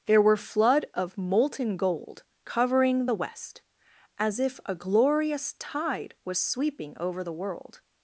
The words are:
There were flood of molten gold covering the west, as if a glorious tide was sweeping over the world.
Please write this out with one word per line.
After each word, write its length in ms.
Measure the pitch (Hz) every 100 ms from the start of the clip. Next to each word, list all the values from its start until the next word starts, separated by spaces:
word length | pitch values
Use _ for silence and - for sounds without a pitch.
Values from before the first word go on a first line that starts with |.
There 160 | - 214
were 160 | 208 214
flood 500 | - 214 226 294 294
of 240 | - 185 -
molten 600 | 180 196 285 - 233 185
gold 460 | 190 165 - - _ _
covering 640 | - - 247 262 262 254 254
the 80 |
west, 480 | 202 160 - - - _ _ _ _ _ -
as 220 | 214 208
if 200 | 262 262 -
a 80 |
glorious 800 | 175 185 208 269 302 302 294 - -
tide 560 | - 294 320 190 147 -
was 160 | - 180
sweeping 560 | - 240 302 - 147 -
over 260 | 180 180
the 80 | 175
world. 500 | 160 202 180 - - _ _